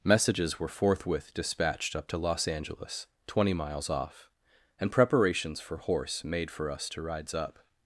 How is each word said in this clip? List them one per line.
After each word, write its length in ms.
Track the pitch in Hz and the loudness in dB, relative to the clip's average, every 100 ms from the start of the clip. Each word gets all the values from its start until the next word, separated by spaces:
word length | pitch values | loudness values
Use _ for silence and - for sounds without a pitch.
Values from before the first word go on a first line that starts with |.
Messages 560 | 95 107 - 90 82 - | 8 6 6 2 0 -2
were 80 | 80 | -6
forthwith 640 | - 101 95 92 78 - | 2 2 4 0 -2 -2
dispatched 600 | - - - 82 73 - | -6 -6 0 0 0 -4
up 120 | - - | -6 -4
to 100 | 85 | -2
Los 300 | 85 82 - | 0 0 -2
Angeles, 580 | 78 73 82 - - - _ - | -2 -6 -10 -10 -12 -12 _ -2
twenty 260 | - 101 | 2 2
miles 360 | 87 73 73 73 | 2 -2 -4 -2
off, 400 | 71 73 - - _ _ _ _ _ | -2 -4 -10 -20 _ _ _ _ _
and 120 | 101 | 0
preparations 680 | - 123 139 95 85 80 73 | 4 6 6 4 2 -4 -8
for 180 | - 78 | -8 -8
horse 460 | - 82 - - | -2 -2 -2 -6
made 260 | 80 85 82 | -4 -4 -4
for 220 | - 76 | -4 -6
us 180 | 71 - | -4 -8
to 120 | - | -6
rides 320 | 80 78 76 | -6 -6 -4
up. 240 | 82 76 - _ _ | -4 -6 -10 _ _